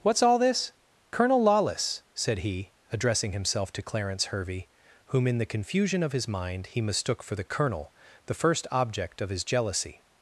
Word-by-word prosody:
"What's 215 Hz, +3 st, +5 dB
all 240 Hz, 0 st, +7 dB
this? 245 Hz, -1 st, +3 dB, 0.4 s
Colonel 245 Hz, +1 st, +5 dB
Lawless!" 210 Hz, -2 st, +3 dB
said -, -, 0 dB
he, 95 Hz, -2 st, -5 dB, 0.2 s
addressing 115 Hz, -2 st, +1 dB
himself 95 Hz, 0 st, -1 dB
to 100 Hz, -, -6 dB
Clarence 100 Hz, -2 st, -2 dB
Hervey, 95 Hz, -2 st, -6 dB, 0.4 s
whom, 130 Hz, -1 st, +2 dB
in 125 Hz, -1 st, +2 dB
the 115 Hz, -, -2 dB
confusion 185 Hz, -, +1 dB
of 155 Hz, -, -2 dB
his 125 Hz, -4 st, -1 dB
mind, 95 Hz, -2 st, -5 dB
he 120 Hz, -, -3 dB
mistook 105 Hz, -5 st, -1 dB
for -, -, -6 dB
the -, -, -4 dB
colonel, -, -, -2 dB, 0.3 s
the -, -, -4 dB
first 165 Hz, +1 st, +2 dB
object 120 Hz, -5 st, -2 dB
of 105 Hz, -2 st, -4 dB
his 95 Hz, -3 st, -2 dB
jealousy. 105 Hz, -2 st, -1 dB
115 Hz, 175 wpm, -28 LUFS, -, 0.4 s, all